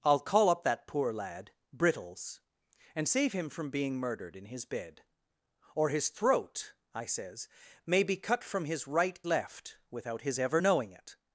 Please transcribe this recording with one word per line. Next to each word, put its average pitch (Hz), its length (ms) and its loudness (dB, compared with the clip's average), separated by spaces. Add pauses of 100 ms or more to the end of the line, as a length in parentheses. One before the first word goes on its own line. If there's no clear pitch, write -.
I'll 143 160 6
call 202 300 4
up 170 140 2
that 120 240 0
poor 131 260 0
lad, 98 380 -8 (200)
Brittles, - 680 -2 (560)
and 156 120 0
save 269 260 2
him 175 160 -2
from 151 200 -6
being 135 280 0
murdered 101 380 -4
in 95 100 -12
his 117 200 -10
bed; 87 380 -8 (720)
or 151 140 4
his 147 200 0
throat,' - 640 0 (180)
I 117 140 -6
says, 104 420 -8 (380)
'may 180 160 2
be 190 140 0
cut 226 280 -2
from 180 220 -4
his 147 220 -4
right 175 400 0
left, - 500 -4 (140)
without 117 320 -8
his 135 160 -2
ever 131 200 2
knowing 156 360 2
it. - 240 -20 (160)